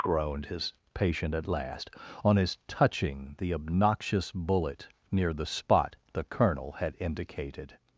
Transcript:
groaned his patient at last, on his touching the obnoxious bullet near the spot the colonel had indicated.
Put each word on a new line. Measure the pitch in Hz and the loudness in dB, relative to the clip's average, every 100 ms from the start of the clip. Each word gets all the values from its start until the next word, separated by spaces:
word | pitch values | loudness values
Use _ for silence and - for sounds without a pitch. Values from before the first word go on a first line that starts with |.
groaned | - 80 76 71 - | 0 0 0 -4 -6
his | 87 - _ _ | -8 -8 _ _
patient | - 120 - 82 | -2 0 0 -2
at | 80 78 | -2 -2
last, | 78 65 67 - - - - | -4 -4 -8 -14 -16 -18 0
on | 104 104 | 4 6
his | 92 - - | 4 -2 -14
touching | - 139 - 80 69 69 73 | 2 2 4 -4 -4 -12 -6
the | 90 | -2
obnoxious | 80 78 87 104 107 - 101 - | -2 0 4 4 2 0 -2 -2
bullet | 92 82 95 78 69 - _ _ | -6 0 0 0 -6 -16 _ _
near | 98 87 | 0 0
the | 76 | -2
spot | 78 - - 98 71 - _ | -4 -6 4 4 4 -8 _
the | - | -8
colonel | 76 - 110 71 67 - | -6 2 2 2 -6 -6
had | 80 - | -6 -4
indicated. | 87 76 87 - 69 73 71 - _ | -4 -4 -6 -8 -8 -10 -14 -18 _